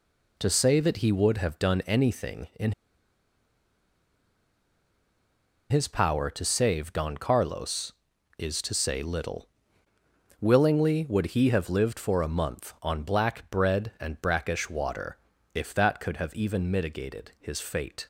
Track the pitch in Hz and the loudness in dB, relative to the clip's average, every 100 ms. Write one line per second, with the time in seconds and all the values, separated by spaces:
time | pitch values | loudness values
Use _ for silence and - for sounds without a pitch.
0 | _ _ _ _ - - 127 147 156 - | _ _ _ _ 0 2 4 4 2 2
1 | 113 98 104 110 85 - 95 92 - 113 | 2 4 4 2 -4 0 2 2 2 2
2 | 131 - 64 52 - - 110 107 _ _ | 2 0 -8 -10 -14 -4 -4 -4 _ _
3 | _ _ _ _ _ _ _ _ _ _ | _ _ _ _ _ _ _ _ _ _
4 | _ _ _ _ _ _ _ _ _ _ | _ _ _ _ _ _ _ _ _ _
5 | _ _ _ _ _ _ _ 147 - - | _ _ _ _ _ _ _ 0 0 2
6 | 90 76 71 - 90 - 120 80 76 82 | 2 2 -2 -4 -4 2 2 2 -2 -4
7 | 78 73 - 127 80 - - - - _ | -4 -4 2 2 2 -4 -8 -8 -10 _
8 | _ _ _ - 80 76 - 101 - 67 | _ _ _ -10 -6 -6 -6 -4 -2 -2
9 | 80 85 - 50 _ _ _ _ _ _ | -4 -4 -6 -10 _ _ _ _ _ _
10 | _ _ _ _ 104 127 156 151 156 156 | _ _ _ _ 4 6 6 4 2 0
11 | 151 98 85 120 127 110 87 90 113 - | 0 0 2 2 4 2 2 2 2 0
12 | - 92 80 82 78 60 - - 80 80 | 0 0 0 0 -2 -4 -16 -8 -4 -4
13 | 76 101 113 - - 95 95 95 113 - | 0 0 0 -4 -6 2 2 2 -2 -8
14 | 80 76 90 82 - 82 - 78 67 52 | -8 -4 -2 0 -2 -4 -4 -4 -4 -6
15 | 50 - _ _ _ 80 - - 101 - | -10 -14 _ _ _ -6 -4 2 2 2
16 | - 80 85 - 107 101 87 95 80 76 | -6 -4 -6 -2 -2 0 0 0 -2 -6
17 | 67 - - _ - 73 - 82 67 - | -10 -12 -16 _ -10 -8 -6 -6 -6 -10